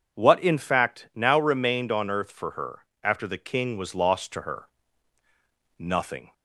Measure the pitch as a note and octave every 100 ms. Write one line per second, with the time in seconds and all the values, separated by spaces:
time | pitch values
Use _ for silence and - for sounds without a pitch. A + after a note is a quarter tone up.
0 | _ - A#2 E3 F3+ D3+ - C3 A#2+ -
1 | - - A#2+ D3+ D3+ C3 B2 B2 B2 G#2+
2 | G2+ G2+ G2 - E2 - C2+ - _ _
3 | G2+ G#2+ G2+ F#2 - C3 B2+ G#2+ F#2 F#2
4 | F2+ F#2 - - D#2 A#1+ - _ _ _
5 | _ _ _ _ _ _ _ _ F2 F2+
6 | - C2+ - _